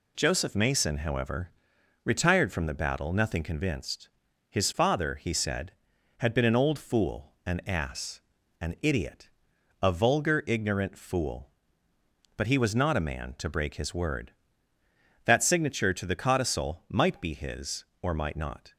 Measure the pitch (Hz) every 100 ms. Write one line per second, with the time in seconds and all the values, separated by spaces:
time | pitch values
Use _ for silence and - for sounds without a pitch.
0 | _ - 151 185 - 98 117 139 82 73
1 | 78 67 65 69 87 _ _ _ _ _
2 | - 117 165 185 113 95 80 73 76 69
3 | 73 95 110 87 78 78 92 69 - -
4 | - _ _ _ _ 107 95 - 175 147
5 | 76 65 87 80 - 62 78 _ _ _
6 | _ _ 120 117 117 117 143 147 - 120
7 | 82 58 - _ - 87 - 87 67 58
8 | - - _ _ _ _ 143 - 151 131
9 | 67 - - _ _ _ _ _ 95 87
10 | 113 151 151 151 - 113 107 98 98 -
11 | - 90 73 60 - _ _ _ _ _
12 | _ _ _ - 107 135 117 110 147 131
13 | 78 62 62 67 82 78 76 - 78 85
14 | 85 64 60 _ _ _ _ _ _ _
15 | _ _ - 117 - 175 147 - 101 90
16 | 92 - 131 131 127 - 69 80 _ 110
17 | 175 - 85 73 69 62 71 - - _
18 | 90 78 76 78 76 - -